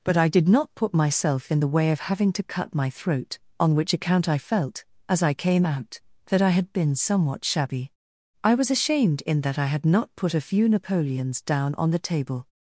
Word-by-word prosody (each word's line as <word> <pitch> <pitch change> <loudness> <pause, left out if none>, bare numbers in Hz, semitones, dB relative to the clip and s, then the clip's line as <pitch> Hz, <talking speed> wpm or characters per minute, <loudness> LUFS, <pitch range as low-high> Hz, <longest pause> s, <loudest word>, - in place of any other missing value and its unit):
But 185 -1 +1
I 165 0 +5
did 170 +1 +3
not 265 +10 +4
put 220 -3 -2
myself 150 -3 +1
in 150 -1 +2
the 145 - +1
way 160 +2 +2
of 155 - -2
having 195 0 0
to 200 - -4
cut 180 -2 -7
my 135 -3 0
throat, 135 -1 -4 0.2
on 165 -2 +3
which 155 +3 +1
account 175 0 +1
I 150 -2 +1
felt, 160 - -3 0.2
as 180 -2 +1
I 150 -3 +3
came 180 +4 +1
out, 140 -7 -5 0.3
that 190 0 +2
I 190 -1 +4
had 180 +1 0
been 155 -7 0
somewhat 150 -1 0
shabby. 135 -3 -2 0.5
I 220 +3 +5
was 270 +1 0
ashamed 255 - +2
in 155 0 0
that 140 0 -3
I 140 - +1
had 150 +2 -3
not 195 +9 +2
put 175 -3 -3
a 160 - +1
few 205 +10 +1
napoleons 140 - -1
down 140 0 -2
on 165 +1 0
the 175 - 0
table. 135 -7 -4
165 Hz, 220 wpm, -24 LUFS, 145-190 Hz, 0.5 s, I